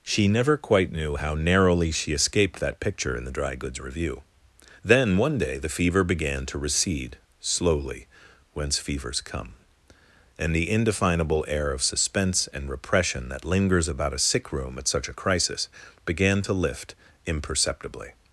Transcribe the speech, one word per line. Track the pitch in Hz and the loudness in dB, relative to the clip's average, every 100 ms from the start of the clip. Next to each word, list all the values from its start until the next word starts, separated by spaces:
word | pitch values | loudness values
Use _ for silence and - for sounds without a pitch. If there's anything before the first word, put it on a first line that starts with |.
She | - - 101 | -2 2 4
never | 110 131 147 | 4 4 2
quite | - 101 90 | 4 4 4
knew | 80 76 | 0 -2
how | 71 76 | -2 -2
narrowly | 76 80 92 92 87 82 | 0 4 6 6 6 2
she | 80 - | 0 -2
escaped | 71 - 104 98 - | 0 2 2 0 0
that | 73 - | -6 -2
picture | 107 - - | -6 -4 -6
in | 60 | -4
the | 62 | -6
Dry | 65 69 | -4 -4
Goods | 65 65 65 | -4 -8 -8
Review. | 65 76 80 60 - _ _ _ - - | -10 -4 -4 -6 -14 _ _ _ -20 -12
Then | 95 123 120 92 | 4 4 6 4
one | 139 139 | 2 0
day | 78 67 | -2 -4
the | - | -6
fever | - 87 92 | 0 2 2
began | 90 82 76 67 65 | 2 0 -2 -4 -6
to | 73 | -6
recede, | 71 - 101 73 62 - _ _ | -2 -2 0 -4 -6 -14 _ _
slowly, | - - 87 76 69 62 - - - - _ | -4 0 2 0 -2 -10 -14 -20 -20 -20 _
whence | - 73 - | -8 -2 -2
fevers | - 71 64 - | -2 -6 -4 -8
come, | - 64 57 - _ _ _ - _ _ _ - | -6 -10 -10 -18 _ _ _ -20 _ _ _ -6
and | 82 | -2
the | 82 85 | 0 0
indefinable | 110 113 101 95 85 78 78 - | 2 0 2 2 2 2 0 0
air | 73 71 | -2 -2
of | 67 | 0
suspense | - - - 101 95 92 - | -2 0 0 0 0 0 -2
and | 73 67 | -6 -8
repression | 65 - 98 90 67 62 | -8 2 2 2 -4 -8
that | 67 | -8
lingers | 80 95 98 90 80 | 0 2 4 4 2
about | 67 73 | -2 -2
a | 67 | 0
sick | - 127 - | 0 0 -2
room | 73 65 64 | -6 -6 -4
at | - | -2
such | - - | -2 -4
a | |
crisis | - 98 92 - - - - - - | -6 0 0 0 -2 -8 -10 -20 -10
began | - 80 95 98 | -6 2 4 2
to | 95 | 0
lift | 95 80 62 - - - _ - | 0 0 -2 -14 -18 -20 _ -4
imperceptibly. | 78 71 69 - - - - 50 _ _ | -4 -2 0 0 -2 -10 -12 -14 _ _